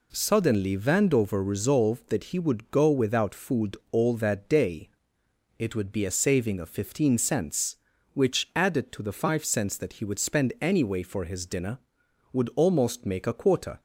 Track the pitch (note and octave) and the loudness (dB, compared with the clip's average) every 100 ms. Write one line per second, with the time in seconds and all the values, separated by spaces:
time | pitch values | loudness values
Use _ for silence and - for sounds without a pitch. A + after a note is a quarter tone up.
0 | _ - - G#3+ E3 G#2 F#2+ G2 A2+ F#3 | _ -6 0 2 4 2 0 -2 0 2
1 | G3+ C3 G2+ G2+ G2 G2+ A#2 C#3 A2 A#2+ | 4 2 2 -2 -2 0 2 2 2 0
2 | _ G#2+ - F3+ D#3+ A2 - C#3 D#3 C#3 | _ -4 -2 -4 -2 -2 -2 2 2 2
3 | G#2+ A#2 G2+ - - B2 G#2 - _ A#2 | 2 0 -2 -6 -4 -2 -2 -6 _ 0
4 | A#2+ A#2 G#2+ G2+ _ D3+ G#2+ D#2+ - _ | 2 2 0 -2 _ 2 2 -4 -14 _
5 | _ _ _ _ _ _ A2+ A2 G2 G#2+ | _ _ _ _ _ _ -6 -4 -4 -2
6 | F#2+ - C#3+ C3+ A2 F#2+ D#2+ - G#2 - | -2 0 2 2 2 -4 -6 -8 -8 0
7 | D3+ A#2 - D3 D2+ - - - _ _ | 2 4 2 -2 -2 -4 -6 -8 _ _
8 | _ - C3+ - - D#3+ F#3+ D#3 - - | _ 0 0 0 -4 0 0 0 -6 -8
9 | G#2 - - D#3 - B2 G2+ - F2+ - | -8 -4 -2 -2 -2 -2 -2 -6 -10 -8
10 | G2+ G2+ - D3+ B2+ - D#3 G3 A2 F#2 | -6 -4 -2 0 0 -2 0 2 2 -2
11 | F2+ G2+ E2+ F#2 F2+ F#2 F2+ C3 _ _ | -4 -6 -4 -6 -6 -6 -6 -8 _ _
12 | _ _ _ B2+ A#2 - F3 E3 A#2+ - | _ _ _ -2 -2 2 4 4 0 -2
13 | G2+ F#2 - - G3+ F3 - - | -4 -2 -4 0 2 2 -2 -12